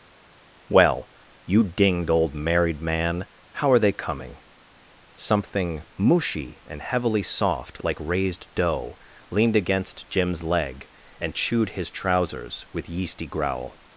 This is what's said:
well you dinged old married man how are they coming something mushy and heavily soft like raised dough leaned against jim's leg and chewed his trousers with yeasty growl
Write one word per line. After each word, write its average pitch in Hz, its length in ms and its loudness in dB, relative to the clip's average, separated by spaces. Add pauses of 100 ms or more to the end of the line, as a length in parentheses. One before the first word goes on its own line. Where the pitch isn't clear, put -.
(680)
well 78 420 6 (360)
you 104 180 4
dinged 87 460 2
old 82 240 2
married 82 480 0
man 82 460 -2 (260)
how 143 180 0
are 123 80 6
they 104 120 4
coming 69 480 -8 (760)
something 92 680 -2 (140)
mushy 98 680 0
and 76 160 -10
heavily 120 400 0
soft 85 640 -2
like 82 160 0
raised 90 560 -2
dough 73 420 -2 (320)
leaned 110 260 2
against 95 540 -2
jim's 90 340 0
leg 76 460 -2 (300)
and 82 160 -4
chewed 113 360 0
his 90 200 -6
trousers 87 800 -2
with 82 180 -6
yeasty 85 380 -4
growl 67 500 -4 (200)